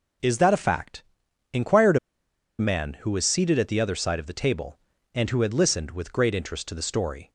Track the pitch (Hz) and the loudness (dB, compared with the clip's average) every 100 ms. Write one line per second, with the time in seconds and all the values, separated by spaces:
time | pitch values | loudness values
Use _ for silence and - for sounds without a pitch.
0 | _ _ 123 117 180 202 - 87 - - | _ _ -2 4 4 4 0 -2 -6 -18
1 | _ _ _ _ _ 123 120 208 220 151 | _ _ _ _ _ -4 4 6 6 4
2 | _ _ _ _ _ - 107 90 73 - | _ _ _ _ _ -2 0 0 -4 -6
3 | 107 98 - - 175 143 101 107 107 90 | -2 0 0 0 2 2 2 0 0 -2
4 | 95 82 78 - 139 82 69 - _ _ | -2 -4 -6 -4 -2 -2 -8 -14 _ _
5 | _ 123 113 123 110 123 180 - 76 85 | _ -4 -2 0 0 2 0 0 -6 -8
6 | 85 - 120 98 80 80 - 80 - 113 | -6 0 0 0 -6 -10 -10 -8 -4 -4
7 | 85 67 - | -4 -8 -16